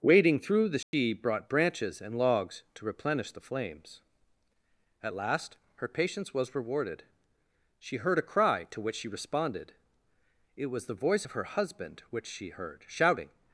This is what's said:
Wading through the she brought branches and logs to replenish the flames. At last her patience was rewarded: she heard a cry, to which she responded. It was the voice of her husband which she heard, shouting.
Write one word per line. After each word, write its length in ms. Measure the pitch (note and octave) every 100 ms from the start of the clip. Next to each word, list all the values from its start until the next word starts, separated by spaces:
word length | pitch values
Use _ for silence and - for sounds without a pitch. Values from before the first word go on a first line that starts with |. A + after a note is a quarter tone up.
Wading 360 | C3 F#3+ E3+ C#3
through 280 | - G#3 A3
the 100 | C#3
she 340 | - D3+ A#2+
brought 340 | A2 A#2+ F2+ -
branches 540 | C#3 E3+ - G#2 D2
and 160 | G#2 A#2
logs 460 | B2+ A2+ F#2 - _
to 120 | -
replenish 460 | G#2+ G2 D3 D3+ -
the 160 | - -
flames. 540 | C3 G#2 D2+ - - _ _ _ _ _ _ _ _ _ _
At 100 | A2
last 460 | F#2+ G#2 D#3 - - _ -
her 140 | B2+
patience 420 | - F3 - -
was 240 | C3+ B2+ C#3+
rewarded: 480 | A#2 C#3+ G#2+ D#2 - _ _ _ _ _ _ _
she 200 | - B2+
heard 200 | E3+ E3+
a 120 | -
cry, 360 | G3 G#3+ G2 E2+
to 100 | -
which 160 | G#2+ -
she 140 | A2+
responded. 640 | G2 - D3 D#3 F#2 D2+ _ _ _ _ _ _ _ _ -
It 120 | C3+
was 180 | B2 -
the 180 | G#2+
voice 220 | D3 G#3
of 80 | -
her 140 | A#2
husband 580 | F#2+ - G3+ - E2+ - -
which 180 | F#2 -
she 220 | - F#2
heard, 340 | - E2+ D2+ -
shouting. 400 | - E3 C3+ C#2+ _ _